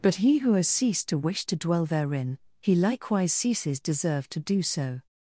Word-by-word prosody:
But 195 -3 +4
he 265 +10 +4
who 250 -5 +3
has 185 -4 +3
ceased 225 -6 +2
to 165 - 0
wish 160 +7 -2
to 190 - -2
dwell 170 0 0
therein, 145 -4 -3 0.2
he 200 - +2
likewise 195 -2 +1
ceases 200 - 0
deserve 145 -2 -2
to - - -6
do 190 +5 -1
so. 130 -5 -3
170 Hz, 195 wpm, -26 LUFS, 150-200 Hz, 0.2 s, But